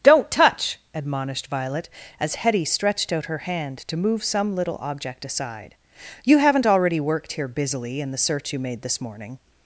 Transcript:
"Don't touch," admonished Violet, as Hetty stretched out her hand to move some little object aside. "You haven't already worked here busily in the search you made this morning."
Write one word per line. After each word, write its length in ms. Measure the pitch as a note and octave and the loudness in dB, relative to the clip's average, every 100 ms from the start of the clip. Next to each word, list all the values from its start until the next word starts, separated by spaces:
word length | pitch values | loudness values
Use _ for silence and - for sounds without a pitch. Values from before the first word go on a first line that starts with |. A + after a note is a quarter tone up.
"Don't 280 | C#4 D4+ - | 10 8 4
touch," 480 | - D4+ - - - _ | 4 4 4 -8 -8 _
admonished 520 | D#3+ C#3+ C#3 C3+ C3+ - | -8 -4 -4 -4 -8 -6
Violet, 400 | C3+ C3 D3 - - - - | -6 -4 -4 -8 -18 -20 -6
as 160 | D#3 | -6
Hetty 300 | - A#3 G#3+ | 0 0 2
stretched 480 | D3+ - G3+ - - | 0 0 0 -2 -2
out 120 | E3 | -4
her 140 | D3+ D#3 | -4 -6
hand 380 | - F3 C#3+ C3 - | -4 -4 -4 -8 -8
to 80 | |
move 280 | D#3+ G3+ A3+ | -2 0 0
some 320 | - G#3 G#3 | -2 -2 0
little 220 | F#3 F3 - | -2 -2 -4
object 440 | C#3 C#3 C3 B2 | -6 -6 -8 -10
aside. 500 | C3+ - B2+ A2 F#2+ _ _ - - - | -8 -6 -6 -10 -16 _ _ -20 -20 -6
"You 140 | - D4 | 4 6
haven't 260 | D4 C4+ | 8 4
already 340 | A3+ G3 F3+ E3 | 4 4 4 2
worked 340 | D3 D#3 - | 0 -2 -4
here 140 | - C3+ | -8 -4
busily 540 | B2 C#3 C3 A#2+ C3+ | -4 -4 -4 -6 -6
in 100 | C#3 | -6
the 60 | C3 | -2
search 340 | - C#3+ - | -2 -2 -4
you 60 | C3+ | -6
made 240 | C3 A#2 | -4 -6
this 180 | B2 - | -6 -6
morning." 380 | A#2+ G#2+ G#2+ C3 _ _ | -6 -10 -14 -14 _ _